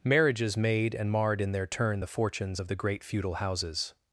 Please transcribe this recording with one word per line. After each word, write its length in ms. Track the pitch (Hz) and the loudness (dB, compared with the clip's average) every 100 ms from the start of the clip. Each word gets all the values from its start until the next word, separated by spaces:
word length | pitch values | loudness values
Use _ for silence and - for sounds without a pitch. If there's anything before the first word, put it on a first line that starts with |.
Marriages 540 | 127 143 151 113 113 104 | 4 4 4 2 0 2
made 380 | 113 110 113 | 2 2 0
and 160 | 113 104 | 0 0
marred 300 | 107 107 104 | 2 2 0
in 100 | 98 | 0
their 160 | 98 95 | 0 -4
turn 340 | - 113 101 | 0 0 0
the 80 | 92 | -4
fortunes 540 | - 107 - 98 92 | 0 -2 0 -4 -4
of 100 | 92 | -4
the 80 | |
great 300 | 98 104 101 | -2 -2 -4
feudal 300 | - 107 95 | -4 -2 -2
houses. 600 | 82 98 92 87 78 - _ _ | -2 -2 -2 -4 -6 -8 _ _